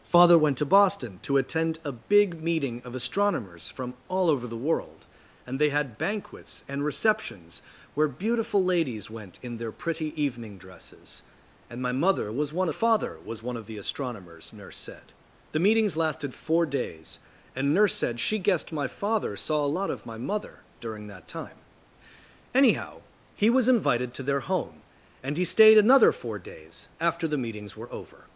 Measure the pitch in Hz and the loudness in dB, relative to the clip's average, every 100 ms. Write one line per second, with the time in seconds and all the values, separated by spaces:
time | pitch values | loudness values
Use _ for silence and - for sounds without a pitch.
0 | - 151 175 170 147 131 139 190 202 - | 4 6 8 8 6 2 4 4 4 2
1 | 113 92 - 139 131 160 165 160 143 120 | -6 -8 0 0 0 -2 -2 -2 -8 -10
2 | - 208 202 165 160 160 135 117 123 120 | 2 4 4 -2 -2 0 -2 -4 -6 -6
3 | - 196 202 160 98 85 - - 127 127 | -4 0 0 0 -6 -10 -12 -6 -8 -8
4 | _ 185 180 139 117 113 139 143 82 80 | _ 0 2 2 -2 -4 -2 -2 -2 -16
5 | - - - _ - 135 151 143 139 107 | -20 -20 -20 _ -8 0 0 0 -4 -4
6 | 170 214 - 95 - - - 139 143 - | -4 -4 -8 -12 -8 -10 -6 -4 -2 0
7 | 220 214 - 98 82 - - - - - | 0 0 -6 -12 -12 -14 -14 -20 -8 0
8 | 151 - 208 233 - 202 185 180 151 110 | 0 0 0 0 2 0 2 2 0 -4
9 | - 113 101 - 123 113 113 107 165 160 | -6 -8 -10 -10 -8 -6 -6 -4 -4 -2
10 | 156 151 143 117 113 95 92 87 - 85 | -4 0 -2 -2 -10 -10 -14 -12 -14 -12
11 | 85 - - - _ _ _ 120 127 127 | -10 -10 -12 -20 _ _ _ -4 -2 2
12 | 175 156 104 120 147 160 180 - 226 214 | 2 2 0 -2 -2 0 -2 2 2 2
13 | 117 80 90 110 113 120 104 107 95 - | 0 -6 -8 -6 -4 -6 -6 -6 -4 -4
14 | 131 110 90 82 - 107 95 - - 87 | -4 -4 -12 -12 -12 -10 -10 -8 -10 -12
15 | - - _ _ _ 156 185 220 220 156 | -18 -20 _ _ _ 2 4 4 2 2
16 | 160 151 135 - - 165 160 135 107 80 | 0 0 -6 -8 0 2 2 0 -2 -6
17 | 80 - - - - 139 139 170 208 - | -12 -12 -16 -20 -14 -4 0 2 2 2
18 | 135 117 - 208 190 175 - 151 135 - | 0 0 0 2 2 0 -2 -4 -4 -4
19 | 202 220 123 101 - 151 143 165 190 123 | -2 0 -2 -4 -2 0 0 -2 -2 -4
20 | 120 110 135 208 90 78 - _ 117 107 | -6 -6 -4 -4 -4 -16 -20 _ -8 -6
21 | 104 92 - 165 110 - - _ _ _ | -8 -10 -8 -8 -8 -14 -20 _ _ _
22 | - - - - _ 254 269 135 82 80 | -20 -20 -20 -20 _ 4 4 2 -4 -12
23 | - _ _ - 208 247 233 240 139 120 | -20 _ _ 2 4 6 4 4 4 2
24 | 123 - 131 139 139 180 113 - - _ | 0 -2 -2 -2 0 -2 -2 -12 -20 _
25 | _ _ 135 151 180 - 220 214 208 269 | _ _ -6 0 2 8 8 8 8 6
26 | 196 - 120 104 95 85 80 - - - | 6 4 -6 -6 -8 -12 -10 -10 -10 -2
27 | 170 - 160 147 117 104 104 107 120 117 | -2 0 -2 0 -2 -6 -10 -10 -8 -8
28 | 87 69 - | -10 -18 -20